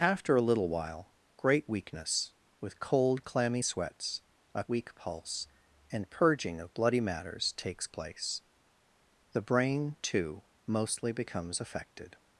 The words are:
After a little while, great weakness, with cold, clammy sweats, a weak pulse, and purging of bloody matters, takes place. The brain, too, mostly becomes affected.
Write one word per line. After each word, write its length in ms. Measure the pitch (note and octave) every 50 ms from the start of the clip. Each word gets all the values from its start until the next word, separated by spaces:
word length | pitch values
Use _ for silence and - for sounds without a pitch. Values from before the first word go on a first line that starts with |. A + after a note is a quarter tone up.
After 340 | E3+ F3 G3 F#3 - - C#3+
a 60 | B2
little 260 | A#2+ A#2 A#2 A2 F#2+
while, 460 | E2+ E2 E2 D#2+ D#2+ D#2+ D#2+ F2+ - _ _ _ _ _
great 320 | - - C3 C#3 D3+ - -
weakness, 640 | A2 G2 - - - D#2+ D#2+ - - - - - _ _ _ _ _ _
with 200 | - G2 - _
cold, 440 | - - - C3+ B2+ C3 C3 C3 _
clammy 380 | - - C3 A#2+ A#2+ A#2+ B2
sweats, 600 | A#2 - - F#2+ F2 D2 - _ - - - - _ _ _ _ _ _ _
a 80 | G2+ G2 -
weak 260 | A#2+ A#2+ - - -
pulse, 540 | - - F2+ E2+ D#2+ - - - - - - _ _ _ _ _ _ _ _
and 180 | - A2 F#2+ -
purging 520 | - - F3+ E3 D#3 B2+ - F2+ E2+ E2
of 120 | E2+ F2+
bloody 280 | _ - A2+ A#2+ A#2+ B2
matters, 500 | A2+ G2+ F2 D#2+ F2 E2+ - - - - -
takes 340 | - - F#2+ E2+ - - -
place. 540 | - - D#2+ D#2 - - - - - - _ _ _ _ _ _ _ _ _ _ _ _ _ _ _ _ _ _
The 80 | - A#2+
brain, 560 | G#2 - B2+ B2 B2+ C3+ C3+ C#3+ D3 D3 D3 _
too, 400 | - - - G#2 F2 D#2 D2+ G2+ - _ _ _ _ -
mostly 420 | A2 A2 A2 G#2+ - - - A#2
becomes 500 | A2+ B2 A#2 - - G2 E2+ F2 F2 -
affected. 560 | A#2 - - - - _ _ - - - - _ _ _ _